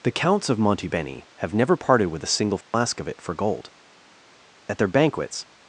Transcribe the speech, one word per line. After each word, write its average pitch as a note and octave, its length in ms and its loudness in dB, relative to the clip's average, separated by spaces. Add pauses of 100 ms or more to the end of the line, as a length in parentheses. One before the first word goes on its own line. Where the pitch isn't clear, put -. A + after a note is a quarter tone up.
The C3 80 2
Counts F#3+ 380 0
of A#2+ 80 2
Monte G2+ 300 2
Beni D2+ 500 -6
have F2+ 180 -6
never C3 220 4
parted A#2+ 300 4
with D#2+ 180 -6
a - 140 -2
single G2+ 200 0
flask - 440 -2
of D2+ 60 -6
it - 120 -10
for - 140 -8
gold. G2+ 360 -4 (1000)
At G2+ 80 -6
their G#2 100 2
banquets B2+ 580 0 (220)